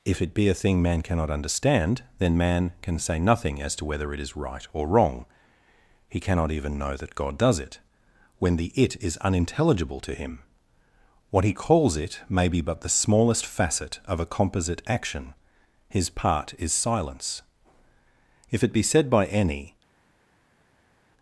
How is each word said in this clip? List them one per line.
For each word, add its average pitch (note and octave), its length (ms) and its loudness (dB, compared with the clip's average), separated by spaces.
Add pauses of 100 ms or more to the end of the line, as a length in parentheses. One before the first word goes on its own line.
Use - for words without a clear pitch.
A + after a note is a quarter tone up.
If F#2+ 180 0
it E2 120 -2
be G2+ 160 2
a F#2 60 4
thing F#2+ 260 2
man F2 220 2
cannot D#2+ 260 -2
understand, F2 720 0 (140)
then E2+ 180 2
man F2 460 2
can E2+ 160 -4
say D#2+ 220 -4
nothing E2 420 0
as D2 160 -6
to - 80 -8
whether D2 280 -4
it D2 60 -8
is C#2 160 -10
right C2+ 380 -10
or D2+ 140 -4
wrong. D#2+ 380 2 (840)
He F2+ 100 -6
cannot E2+ 320 2
even D2 280 -4
know C#2 180 -6
that - 180 -14
God C#2 220 -4
does A2 220 4
it, C2 200 -12 (600)
when F2+ 180 4
the E2+ 160 -4
it B2+ 280 2
is F2 160 -4
unintelligible F2+ 840 0
to - 140 -8
him. B1+ 240 -10 (880)
What F#2+ 160 2
he G#2 80 2
calls D3 440 2
it - 300 -8
may F2+ 200 2
be F2 140 0
but D#2+ 200 -6
the E2+ 80 -8
smallest A2 560 2
facet - 600 -4
of F2+ 140 -4
a E2 60 -2
composite F2 600 -2
action. C#2 480 -6 (520)
His F#2 220 0
part - 480 -2
is E2 160 -4
silence. F2 680 -4 (1040)
If - 140 0
it A2+ 100 0
be G#2+ 100 2
said D3+ 260 2
by A2 160 4
any D#2+ 500 -2 (1500)